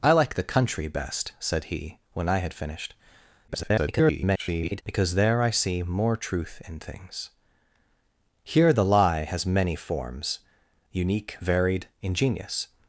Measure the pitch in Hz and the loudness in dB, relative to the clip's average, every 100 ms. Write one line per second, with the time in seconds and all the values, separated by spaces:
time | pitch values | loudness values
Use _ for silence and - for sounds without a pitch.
0 | 147 160 135 - - 131 123 - 78 73 | 6 4 4 -2 0 0 0 -2 -4 -6
1 | 71 - - - - 80 - 82 78 - | -6 -6 -8 -8 -4 -4 -2 -8 -8 -16
2 | _ - 85 92 82 - 76 80 - - | _ -4 0 0 -2 -6 -10 -8 -12 -16
3 | _ _ _ _ _ - - 107 73 - | _ _ _ _ _ -10 0 2 2 2
4 | 156 76 90 95 - 85 80 95 - - | 2 2 0 0 -2 -2 -2 -6 -4 -2
5 | 90 90 107 117 120 107 95 90 87 90 | 0 2 2 2 0 0 -2 -2 -2 0
6 | 113 110 - 90 82 - - 80 - 76 | 0 -2 -2 -4 -4 -12 -14 -12 -12 -14
7 | 92 - - _ _ _ _ _ _ _ | -14 -14 -14 _ _ _ _ _ _ _
8 | _ _ _ _ - 151 165 120 98 101 | _ _ _ _ 0 4 6 6 6 6
9 | 92 80 80 87 92 95 90 78 - 80 | 6 2 -2 -2 0 2 2 -2 -4 -4
10 | 62 65 - - _ _ _ _ _ 92 | -4 -8 -8 -10 _ _ _ _ _ -2
11 | 90 104 104 - 87 90 92 92 - _ | 0 0 -4 -6 0 2 2 0 -6 _
12 | 95 90 135 107 95 - - _ | -4 0 0 0 -6 -8 -10 _